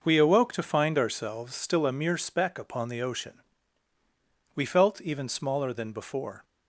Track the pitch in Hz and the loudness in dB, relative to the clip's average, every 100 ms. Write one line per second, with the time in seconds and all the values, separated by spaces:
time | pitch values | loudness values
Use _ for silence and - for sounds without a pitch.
0 | 165 160 151 208 240 - - 151 151 147 | 4 6 8 6 4 -2 0 0 2 2
1 | 113 - 110 110 120 - - 170 143 131 | 0 -2 -6 -8 -10 -12 -2 0 2 0
2 | 160 170 - - 180 156 - 123 117 120 | -2 -4 -4 -2 -2 -4 -8 -6 -6 -4
3 | 127 117 - - _ _ _ _ _ _ | -6 -6 -10 -18 _ _ _ _ _ _
4 | _ _ _ _ _ - 135 180 202 - | _ _ _ _ _ -6 0 4 4 2
5 | 170 143 131 - 139 139 135 117 110 107 | -8 -6 -6 -6 -4 -2 -4 -6 -8 -10
6 | - 135 131 95 _ _ | -8 -8 -8 -12 _ _